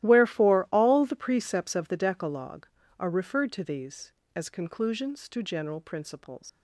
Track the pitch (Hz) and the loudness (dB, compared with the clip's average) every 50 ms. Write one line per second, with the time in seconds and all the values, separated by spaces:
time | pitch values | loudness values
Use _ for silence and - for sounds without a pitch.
0 | - 214 233 240 240 226 - - 214 202 196 185 185 _ - 208 226 247 269 285 | 6 8 8 8 8 4 4 4 6 6 6 4 2 _ 2 4 6 6 6 4
1 | 285 254 294 _ - - 254 240 - - - 185 - - - 180 170 _ 180 160 | 2 0 -2 _ -2 -2 -2 -2 -2 -2 -4 -4 -4 -4 -6 -6 -4 _ -4 -2
2 | 190 190 185 185 180 156 143 135 131 131 - 139 - _ _ _ _ _ _ - | -2 -2 -2 _ -6 -6 -6 -8 -10 -12 -14 -18 -20 _ _ _ _ _ _ -6
3 | 180 180 165 185 180 - - 277 285 254 - - 170 - 147 139 131 135 - - | -6 -2 -2 -4 -4 -2 -2 -2 -2 -2 -6 -8 -8 -6 -8 -8 -8 -12 -16 -18
4 | - - _ _ _ _ _ 165 160 - - - 170 170 - - 220 226 226 220 | -20 -20 _ _ _ _ _ -10 -10 -8 -8 -8 -10 -8 -6 -4 -4 -4 -4 -4
5 | 269 277 285 - - - - 240 208 - 180 160 156 151 156 160 _ - - 156 | -6 -8 -8 -12 -16 -10 -10 -8 -8 -6 -6 -6 -6 -6 -8 -10 _ -10 -10 -10
6 | 151 - - 147 _ - 131 - _ - _ _ | -10 -12 -16 -18 _ -18 -18 -18 _ -20 _ _